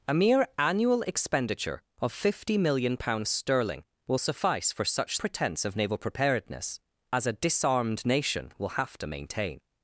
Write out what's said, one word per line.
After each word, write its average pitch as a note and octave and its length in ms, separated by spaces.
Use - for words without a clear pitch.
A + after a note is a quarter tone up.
A C#3 60
mere A3+ 340
annual G#3+ 460
expenditure A2+ 760
of A#2+ 100
fifty - 460
million C3+ 400
pounds A2 320
sterling A2+ 540
will C3 100
suffice - 560
for - 120
such - 340
pretence B2 480
of G2 100
naval G#2 220
preparedness - 840
as B2 160
a B2 60
disarmed B2 720
nation B2 520
will G2 180
have - 220
to E2+ 100
maintain. D2+ 520